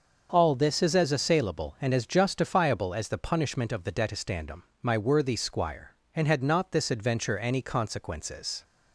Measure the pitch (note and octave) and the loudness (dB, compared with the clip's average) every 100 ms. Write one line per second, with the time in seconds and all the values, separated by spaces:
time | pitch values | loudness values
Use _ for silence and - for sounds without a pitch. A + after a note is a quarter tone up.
0 | _ _ _ F3 E3+ C3 D3+ - F3 F3+ | _ _ _ 4 6 4 2 2 2 4
1 | D3 C#3 - E3 G#2 D#2+ D2+ - C3+ B2+ | 2 0 2 2 2 -4 -8 -4 0 0
2 | A2+ F3 F#3+ - D#3+ F#3+ D#3+ A#2 F#2 G2+ | 2 4 4 2 0 2 2 2 -2 -4
3 | G#2 G#2 - E3 C#3+ - A#2 A2 F#2 F#2 | -4 -6 -2 -2 0 -2 -4 -4 -4 -2
4 | A2 G2+ - F2+ D2+ F2 _ _ B2 A2+ | -2 -4 -6 -6 -6 -14 _ _ 0 0
5 | G#2 D3+ C3+ A2+ - - D#2+ - - _ | 2 2 2 -2 -4 -4 -4 -6 -18 _
6 | _ - D3+ D3 C3+ E3+ F#3+ D#3+ - A#2+ | _ -2 0 2 2 0 0 -4 -2 -2
7 | A2+ A2+ - G2 A#2 C3 - B2+ G#2+ - | -2 -2 -2 -2 -2 -4 -2 -4 -4 -8
8 | - D#2 - - - - _ _ _ | -8 -10 -10 -10 -10 -10 _ _ _